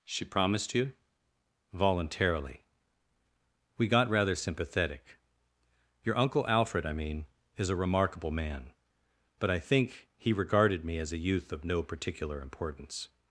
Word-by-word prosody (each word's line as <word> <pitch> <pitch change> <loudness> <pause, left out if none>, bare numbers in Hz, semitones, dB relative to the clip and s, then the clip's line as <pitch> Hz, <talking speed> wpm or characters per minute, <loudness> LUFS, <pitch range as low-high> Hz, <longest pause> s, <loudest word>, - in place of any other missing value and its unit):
'She - - -4
promised 100 +2 +1
you?' 130 +2 +1 0.8
'Voluntarily. 85 -6 +1 1.1
We 115 - +3
got 120 +1 +6
rather 100 -3 +3
sympathetic. - - -3 0.9
Your 110 - 0
uncle 135 +3 +3
Alfred, 115 -4 +3
I 75 - -3
mean 75 0 -5 0.3
is 95 - -1
a 95 - +1
remarkable 90 -2 +1
man; 75 -5 -5 0.7
but 105 - +1
I 90 -1 +2
think 130 +4 +1
he 115 - +1
regarded 100 -3 +4
me 80 0 -4
as 80 0 -4
a - - -3
youth 90 +2 -1
of - - -7
no 85 -1 0
particular 75 -2 -6
importance. 65 - -8
95 Hz, 135 wpm, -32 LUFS, 80-110 Hz, 1.1 s, got